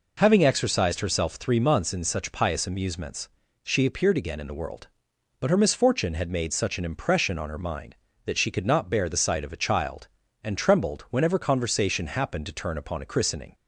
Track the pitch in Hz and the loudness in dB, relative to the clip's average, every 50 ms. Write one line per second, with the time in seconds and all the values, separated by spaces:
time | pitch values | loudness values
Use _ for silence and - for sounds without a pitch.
0 | _ _ _ - 196 214 220 202 165 135 120 - - 113 - - 95 87 85 - | _ _ _ 4 6 6 8 8 6 6 4 2 -2 0 2 2 2 2 2 0
1 | - 95 - - 87 82 - - - - 120 117 117 147 156 110 85 - - 90 | -2 -2 0 0 0 -2 -2 -6 0 2 2 4 4 4 2 2 2 -2 -4 -4
2 | 85 - - - - - - - - 101 82 82 - 92 90 98 95 92 82 87 | -4 -2 -4 -4 -6 -6 -2 0 0 0 2 0 -2 -4 -2 -2 -2 -2 -4 -4
3 | 80 71 - - - _ _ _ _ _ _ _ _ - - 135 131 131 - - | -8 -8 -8 -12 -14 _ _ _ _ _ _ _ _ -2 0 2 2 2 2 2
4 | 180 196 185 147 87 85 76 76 73 69 71 73 82 - - - - _ _ _ | 2 2 2 2 -2 -4 -6 -6 -6 -8 -6 -6 -6 -8 -8 -12 -14 _ _ _
5 | _ _ _ _ _ _ _ _ - 131 175 196 208 - - - 240 254 247 - | _ _ _ _ _ _ _ _ 0 2 4 4 4 2 4 4 4 4 4 2
6 | - 90 80 80 90 85 92 87 82 80 - - 117 101 - - 87 82 78 - | -2 -2 -2 -2 -2 -2 0 -2 0 -2 -2 -2 -2 -2 -2 -2 -4 -4 -4 -4
7 | - - 185 170 - - 90 80 78 73 76 76 87 87 78 69 - - - _ | 0 0 2 2 2 -2 -2 -4 -6 -6 -6 -6 -6 -6 -6 -6 -10 -14 -20 _
8 | _ _ _ _ _ - 104 - - 107 - - 90 104 143 160 107 92 120 107 | _ _ _ _ _ -4 -2 -2 -2 -2 -2 -2 0 2 0 0 0 0 0 0
9 | 92 82 78 82 - - 87 78 71 71 82 - - - 110 90 76 67 67 - | 0 0 -2 -2 0 0 0 -2 -2 -6 -6 -6 -2 0 0 0 0 -2 -6 -10
10 | - _ _ _ _ _ _ _ - 107 101 - - - 202 175 98 73 73 - | -18 _ _ _ _ _ _ _ -6 -6 -4 0 4 4 4 4 2 -4 -6 -8
11 | - _ - 123 147 165 185 180 - - 139 131 123 113 - - 104 95 - - | -10 _ 0 0 2 2 0 0 0 0 0 0 0 -2 0 0 0 0 0 -2
12 | 90 80 - 131 139 - - 82 76 85 - - - 92 80 76 - - 85 76 | -4 -4 -4 -4 -4 -4 -4 -6 -6 -6 -10 -6 -6 -4 -4 -4 -6 -6 -6 -6
13 | 67 - - 135 107 - - 76 58 - _ _ _ | -6 -2 -2 0 0 0 -2 -6 -10 -14 _ _ _